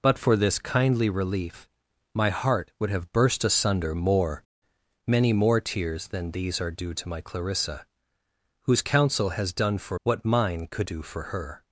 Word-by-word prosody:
But 135 -1 +5
for 120 -3 +4
this 100 -3 +3
kindly 125 -3 +2
relief, 95 -2 -4 0.4
my 110 -1 +2
heart 125 +4 0
would 105 - -1
have 90 -3 -4
burst 120 +1 +4
asunder 95 -6 +3
more, 85 -3 +1 0.6
many 120 0 +4
more 110 +2 +4
tears 85 -3 -4
than 85 -4 -6
these 90 +1 -3
are 85 -2 -3
due 85 0 -8
to 90 - -5
my 85 -2 -7
CLARISSA, 90 +2 -3 0.8
whose 125 -2 +4
counsel 140 -8 +3
has 95 0 -3
done 105 -1 0
for 90 -1 -7
what 120 -1 0
mine 105 -8 +1
could - - -4
do 80 - -8
for 80 - -9
her! - - -8
100 Hz, 170 wpm, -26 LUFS, 90-115 Hz, 0.8 s, But